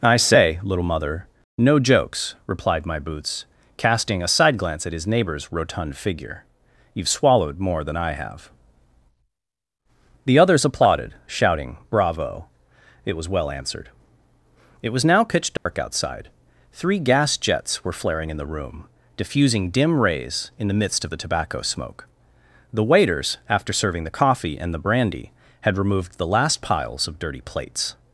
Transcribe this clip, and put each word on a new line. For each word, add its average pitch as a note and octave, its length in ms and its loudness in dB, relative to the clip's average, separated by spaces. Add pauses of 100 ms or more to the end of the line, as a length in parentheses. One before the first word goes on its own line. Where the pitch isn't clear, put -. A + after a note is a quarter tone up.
"I A#2+ 140 6
say, F2 460 6
little F#2 200 0
mother, D#2+ 440 -2 (320)
no C#3 180 6
jokes," B2 560 2 (140)
replied E2+ 400 -2
My D#2+ 100 -4
Boots, D2+ 480 -8 (320)
casting A2+ 460 0
a E2+ 40 -4
side D#3 300 4
glance E2 300 -4
at E2 60 -4
his E2 120 -6
neighbor's F#2+ 460 -2
rotund D#2+ 440 -6
figure. - 480 -8 (520)
"You've F#2 140 -4
swallowed F2+ 500 2
more F2+ 240 -2
than D2+ 120 -6
I E2+ 180 -2
have." C#2 360 -12 (1800)
The C3 140 6
others E3+ 260 6
applauded, F#2+ 480 2 (140)
shouting D#2 500 0 (140)
"Bravo!", E2 560 -2 (580)
it G2 100 -2
was D#2+ 140 -8
well E2+ 220 0
answered. - 380 -10 (920)
It A2+ 80 -6
was B2 160 -2
now F3+ 180 6
pitch - 300 -2
dark - 240 -6
outside, - 520 -6 (420)
three F#3+ 260 -2
gas C#3 400 2
jets - 480 -2
were F2+ 80 -2
flaring D#2+ 380 -4
in D#2 60 -6
the D2 80 -6
room, D2+ 420 -10 (300)
diffusing A2+ 520 2
dim D3 300 2
rays D2+ 580 -2
in G#2+ 100 -4
the G2+ 100 0
midst G#2 280 0
of E2+ 60 -8
the - 80 -6
tobacco D#2+ 440 -4
smoke. - 460 -8 (640)
The A2 140 2
waiters, A2 520 4 (120)
after G2+ 240 0
serving E2+ 320 -2
the D#2+ 40 -8
coffee B2 480 0
and E2+ 160 -4
the D#2 120 -8
brandy, G#2 480 -2 (280)
had F#2+ 160 2
removed G2 400 -2
the E2+ 100 -2
last B2 340 0
piles C2+ 440 -4
of D#2+ 140 -12
dirty C#2 220 -8
plates. - 560 -8 (160)